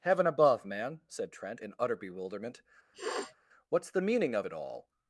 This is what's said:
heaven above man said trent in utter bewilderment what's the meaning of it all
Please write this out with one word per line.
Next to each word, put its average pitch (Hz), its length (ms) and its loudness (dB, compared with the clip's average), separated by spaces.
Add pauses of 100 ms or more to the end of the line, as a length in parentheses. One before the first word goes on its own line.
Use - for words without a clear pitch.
heaven 180 240 4
above 143 400 6
man 110 400 -6
said - 260 -8
trent - 300 -10
in 104 180 -10
utter 120 180 0
bewilderment 95 680 -10 (1080)
what's 170 200 0
the 185 120 2
meaning 196 320 2
of 98 120 0
it 92 80 -6
all 69 380 -10 (200)